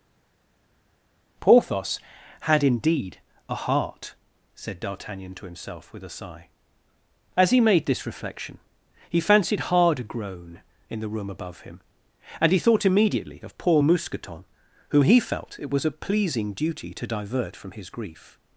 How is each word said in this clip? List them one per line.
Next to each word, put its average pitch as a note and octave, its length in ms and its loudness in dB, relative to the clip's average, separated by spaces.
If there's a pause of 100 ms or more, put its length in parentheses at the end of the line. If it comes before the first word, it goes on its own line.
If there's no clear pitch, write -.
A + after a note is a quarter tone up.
(1400)
"Porthos A#2+ 580 4 (420)
had D3+ 220 2
indeed B2+ 580 0 (280)
a B2 60 -4
heart," - 600 -4 (400)
said F#2 260 -10
D'Artagnan F#2+ 540 -8
to - 100 -14
himself F2 480 -12
with G#2 100 -12
a F#2 60 -12
sigh. E2+ 400 -14 (880)
As F#3 140 4
he B3 100 6
made G3 260 4
this - 180 0
reflection, - 540 -10 (500)
he E3+ 120 2
fancied G#3 400 2
hard F3 380 2
a B2 40 -6
groan F#2+ 580 -10 (280)
in A2 120 -6
the G#2+ 80 -4
room G#2 220 -4
above F#2 300 -10
him; - 220 -16 (580)
and E3 120 4
he F#3+ 60 4
thought A3+ 280 4
immediately F3+ 560 2
of - 160 -14
poor D3+ 240 4
Mousqueton, C#3+ 640 0 (460)
whom D3 120 6
he C3+ 180 6
felt - 380 -8
it C3+ 120 -10
was C#3 140 -2
a D#3+ 60 0
pleasing D3+ 640 -2
duty D3 400 -4
to - 120 -8
divert G#2+ 500 -4
from F#2 160 -14
his F#2+ 180 -12
grief. - 500 -12 (180)